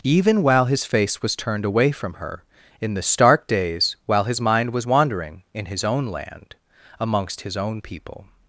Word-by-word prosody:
Even 190 Hz, +10 st, +3 dB
while 130 Hz, -5 st, +5 dB
his 135 Hz, +1 st, 0 dB
face 105 Hz, -4 st, -1 dB
was 110 Hz, -, -1 dB
turned 105 Hz, -2 st, -5 dB
away 115 Hz, +7 st, +3 dB
from 105 Hz, -, -9 dB
her -, -, -11 dB, 0.4 s
in 110 Hz, -2 st, -5 dB
the 95 Hz, -, -4 dB
stark -, -, +5 dB
days 85 Hz, -3 st, 0 dB
while 105 Hz, -1 st, +2 dB
his 120 Hz, +2 st, -3 dB
mind 115 Hz, +1 st, +1 dB
was 120 Hz, -1 st, -4 dB
wandering 105 Hz, -, 0 dB
in 105 Hz, -2 st, -8 dB
his 95 Hz, -1 st, -5 dB
own 130 Hz, 0 st, -1 dB
land, 100 Hz, -, -12 dB, 0.4 s
amongst 105 Hz, -4 st, -3 dB
his 100 Hz, -1 st, -8 dB
own 105 Hz, +2 st, -5 dB
people. -, -, -15 dB
110 Hz, 185 wpm, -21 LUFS, 100-125 Hz, 0.4 s, while